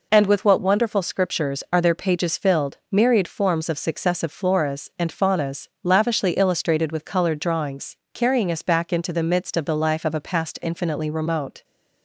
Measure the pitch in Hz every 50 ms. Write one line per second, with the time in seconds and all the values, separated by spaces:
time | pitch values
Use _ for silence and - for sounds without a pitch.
0 | _ _ 226 214 208 185 202 196 - 214 196 - - 190 202 214 233 220 - 208
1 | 180 - - - 185 - - - 151 139 139 143 - _ - 180 170 170 165 -
2 | - 190 180 170 185 165 - - - 196 180 160 143 139 - _ _ _ 196 202
3 | 226 254 247 214 175 - - - 202 190 170 160 160 - 151 - - 160 151 -
4 | - 180 175 - - 165 - - 190 185 190 185 156 143 139 143 - - _ -
5 | 175 165 - - 190 190 190 170 143 135 139 - - _ _ _ - 175 180 196
6 | 214 240 220 - - 185 - - 196 185 175 - - - 160 156 160 151 160 156
7 | _ - - 185 180 170 156 147 - 175 165 160 151 143 135 147 - - - _
8 | _ _ _ - 240 247 269 254 202 175 165 - - - 170 165 170 - 185 165
9 | 170 - 156 170 160 165 175 185 - - - 170 147 170 156 151 156 156 156 156
10 | - 160 160 151 - - - 165 160 - - - - 160 165 - 180 165 151 139
11 | 156 151 156 160 156 170 165 156 139 - _ - _ _ _ _ _ _ _ _